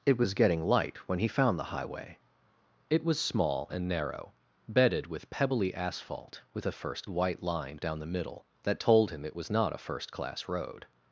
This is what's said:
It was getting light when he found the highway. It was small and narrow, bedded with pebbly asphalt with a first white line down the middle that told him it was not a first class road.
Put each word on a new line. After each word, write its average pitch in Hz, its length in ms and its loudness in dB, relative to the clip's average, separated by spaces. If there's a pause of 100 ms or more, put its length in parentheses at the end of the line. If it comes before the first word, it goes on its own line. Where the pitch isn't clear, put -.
It 131 120 6
was 107 160 2
getting 92 300 4
light 95 340 2 (100)
when 92 120 0
he 107 80 2
found 113 320 2
the 71 60 -4
highway. - 520 -8 (720)
It 156 140 2
was 160 160 0
small 73 520 0
and 90 160 -2
narrow, 71 440 -4 (360)
bedded 104 400 2
with 82 220 -8
pebbly 127 440 0
asphalt - 680 -6 (120)
with 104 120 -6
a 92 80 0
first - 360 -8
white 90 320 0
line 76 360 -4
down 78 220 -4
the 76 60 -6
middle 85 400 -4 (180)
that 101 160 0
told 110 300 8
him 73 160 -8
it 76 100 -6
was 82 140 -8
not 104 240 2
a 69 40 -8
first - 340 -8
class - 360 -8
road. 85 380 -6 (260)